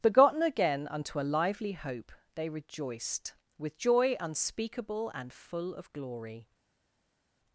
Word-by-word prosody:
"Begotten 270 +7 +9
again 150 - +2
unto 150 0 -4
a 140 0 -1
lively 195 +7 +1
hope," 135 - -8 0.2
they 160 0 -4
rejoiced 145 -6 -5 0.2
"with 155 0 -6
joy 245 +1 +5
unspeakable 220 - -2
and 125 -1 -8
full 175 +6 -7
of - - -14
glory." 115 -5 -9
155 Hz, 120 wpm, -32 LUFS, 140-220 Hz, 0.2 s, Begotten